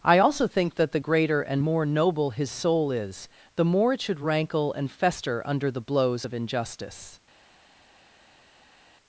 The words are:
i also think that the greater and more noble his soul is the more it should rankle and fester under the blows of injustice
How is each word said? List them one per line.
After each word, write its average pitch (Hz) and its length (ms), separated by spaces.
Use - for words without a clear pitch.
i 170 140
also 240 300
think 175 280
that 160 180
the 156 60
greater 156 440
and 139 200
more 156 240
noble 151 460
his 127 220
soul 165 400
is 104 380
the 165 100
more 196 280
it 262 80
should 160 200
rankle 156 520
and 139 180
fester 135 560
under 143 240
the 123 100
blows 127 460
of 120 100
injustice - 880